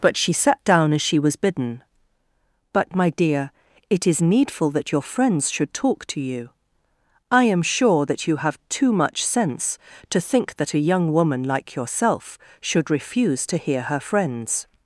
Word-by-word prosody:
But - - +3
she 175 - +2
sat 280 - +3
down 165 -6 +5
as 150 0 +1
she 155 - +2
was 150 0 +1
bidden. 130 - -3 0.9
'But, - - 0
my 180 -2 +3
dear, 145 -3 0 0.4
it 195 -4 +1
is 170 -2 +3
needful 170 - +2
that 150 0 -3
your 150 -3 0
friends 220 - +1
should 150 - -3
talk 265 -4 -1
to - - -6
you. 125 -3 -7 0.8
I 250 0 +6
am 190 -6 +3
sure 170 - +3
that - - -3
you 160 -2 +1
have 150 -2 -3
too 265 -3 +1
much 205 - +1
sense 240 -2 0 0.3
to - - +1
think 250 -6 -1
that 150 -1 -3
a 150 0 +1
young 175 -3 +2
woman 155 -6 +2
like 135 0 -4
yourself 135 - -2 0.2
should 165 -4 -1
refuse 150 - 0
to 175 - -1
hear 140 -5 -3
her 145 0 -3
friends.' 130 - -2
160 Hz, 180 wpm, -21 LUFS, 145-195 Hz, 0.9 s, I